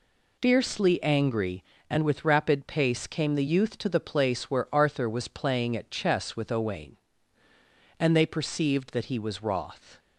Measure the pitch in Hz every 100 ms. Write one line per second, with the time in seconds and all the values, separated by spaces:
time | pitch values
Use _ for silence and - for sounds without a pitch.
0 | _ _ _ _ 247 247 247 - 190 175
1 | 147 143 139 113 92 90 _ _ _ 151
2 | 156 139 160 147 156 143 - 160 135 123
3 | - - 151 147 139 175 214 - 196 160
4 | - 151 131 123 - 131 - 147 147 -
5 | 117 117 - - 139 127 120 113 - -
6 | 180 120 - - 110 113 110 90 73 -
7 | _ _ _ _ _ _ _ _ _ _
8 | 165 160 160 160 - - 151 139 131 123
9 | - 123 107 98 107 92 71 - - -
10 | _